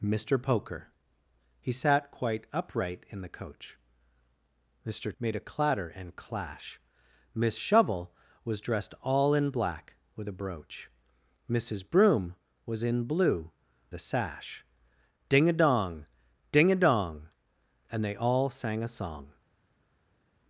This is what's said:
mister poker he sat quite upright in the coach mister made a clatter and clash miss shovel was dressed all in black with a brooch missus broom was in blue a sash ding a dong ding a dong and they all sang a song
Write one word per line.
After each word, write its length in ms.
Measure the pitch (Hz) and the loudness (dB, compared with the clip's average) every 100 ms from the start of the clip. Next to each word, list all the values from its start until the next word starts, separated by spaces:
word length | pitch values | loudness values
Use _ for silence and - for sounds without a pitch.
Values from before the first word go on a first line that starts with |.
mister 360 | 104 110 - 131 | 0 -2 0 0
poker 480 | 127 117 - 82 - _ _ _ _ _ _ _ | 2 0 0 -12 -12 _ _ _ _ _ _ _
he 120 | - | -6
sat 380 | 120 151 143 - | 0 4 2 2
quite 380 | - 120 110 - | -4 -2 -2 -4
upright 540 | 156 175 117 90 90 - | -6 -2 -2 -2 -4 -10
in 100 | 101 | -10
the 80 | 92 | -10
coach 480 | - 85 - - - _ _ _ _ _ _ _ _ _ _ | -10 -12 -12 -20 -20 _ _ _ _ _ _ _ _ _ _
mister 280 | 117 107 110 - | -8 -6 -6 -4
made 160 | 117 104 | -4 -4
a 100 | - | -8
clatter 420 | - 151 120 82 | -2 0 0 -4
and 280 | 95 90 - | -8 -12 -14
clash 640 | - 107 82 - - - _ _ _ _ _ | -8 -8 -8 -12 -16 -20 _ _ _ _ _
miss 220 | 110 113 - | -2 -2 -2
shovel 560 | - 220 165 90 90 _ _ _ - | 4 4 4 -2 -6 _ _ _ -6
was 160 | 107 | -6
dressed 320 | - 110 - - | -2 -2 -2 -8
all 320 | 127 135 143 | 0 2 4
in 160 | 147 143 | 2 2
black 480 | 127 95 80 - _ _ - | 0 -2 -4 -14 _ _ -10
with 140 | 104 | -10
a 40 | |
brooch 560 | 92 98 82 - - - _ _ _ _ _ - | -6 -6 -6 -10 -18 -20 _ _ _ _ _ -2
missus 340 | 120 - 104 | -2 -2 -8
broom 520 | 92 180 214 127 87 - _ _ | 2 6 6 6 0 -10 _ _
was 200 | - 110 | -8 -2
in 180 | 120 120 | 0 0
blue 480 | 120 165 175 98 87 _ _ _ _ | 0 2 2 2 -4 _ _ _ _
a 60 | 87 | -12
sash 680 | - 131 92 73 - - _ _ _ _ _ _ _ | -4 -2 -2 -8 -14 -18 _ _ _ _ _ _ _
ding 200 | 135 165 | 4 6
a 40 | |
dong 540 | 165 156 123 92 80 76 _ _ _ _ | 4 4 4 0 -6 -14 _ _ _ _
ding 220 | 147 175 | 4 6
a 40 | 190 | 6
dong 520 | 175 113 87 76 78 _ _ _ _ _ _ | 4 4 0 -6 -16 _ _ _ _ _ _
and 120 | 113 | -4
they 120 | 107 104 | -4 0
all 340 | 120 127 135 | 0 2 0
sang 320 | - 113 110 | -4 -4 -4
a 60 | 113 | -6
song 460 | - 90 73 71 _ _ _ _ _ _ _ _ _ _ _ | -6 -8 -8 -14 _ _ _ _ _ _ _ _ _ _ _